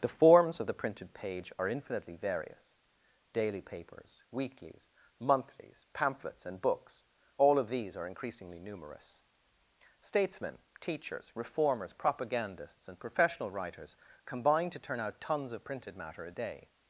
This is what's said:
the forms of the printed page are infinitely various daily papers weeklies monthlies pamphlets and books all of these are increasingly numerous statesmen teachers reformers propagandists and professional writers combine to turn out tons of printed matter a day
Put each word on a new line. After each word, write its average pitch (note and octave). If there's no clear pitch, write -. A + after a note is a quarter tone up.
the B2
forms E3
of A2
the G2+
printed G2
page F#2
are F#2
infinitely G#2+
various -
daily G#2+
papers -
weeklies -
monthlies -
pamphlets C3+
and F#2
books -
all C#3+
of A2+
these G#2
are F2
increasingly F#2
numerous F2
statesmen A#2
teachers -
reformers A#2
propagandists A2
and F2+
professional A#2+
writers F2
combine D3+
to D3+
turn B2
out G#2
tons C#3+
of G#2+
printed A#2+
matter E2+
a F2+
day F#2+